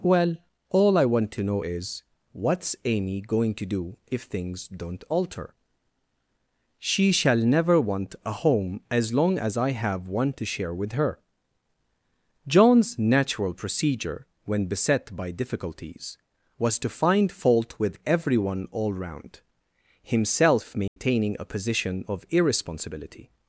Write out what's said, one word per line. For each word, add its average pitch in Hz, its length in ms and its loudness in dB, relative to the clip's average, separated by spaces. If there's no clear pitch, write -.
'Well, 175 340 2
all 196 280 4
I 151 80 4
want 117 260 2
to 104 120 -4
know 101 180 0
is, 87 440 -6
what's 156 540 -4
Amy 98 360 -2
going 110 340 0
to 104 100 -6
do 92 320 -4
if 123 160 -6
things 90 460 -8
don't 87 400 -10
alter?' 170 460 -4
'She 196 320 0
shall 131 280 2
never 160 420 4
want 98 340 -2
a 110 60 -6
home 101 580 0
as 117 240 0
long 165 260 0
as 110 180 -4
I 131 140 0
have 101 360 -4
one 120 280 -2
to 113 100 -6
share 87 280 -6
with 101 200 -4
her.' 131 260 -2
John's 214 500 6
natural 110 560 2
procedure, - 760 -4
when 104 220 0
beset 101 500 -2
by 90 160 -6
difficulties, 87 840 -8
was 117 220 0
to 120 100 -2
find 190 420 2
fault 117 460 2
with 101 260 -2
everyone 110 680 0
all 107 220 -4
round, 87 480 -10
himself 120 760 2
maintaining 104 640 -2
a - 80 -10
position 98 640 -4
of 98 220 -6
irresponsibility. 85 1000 -4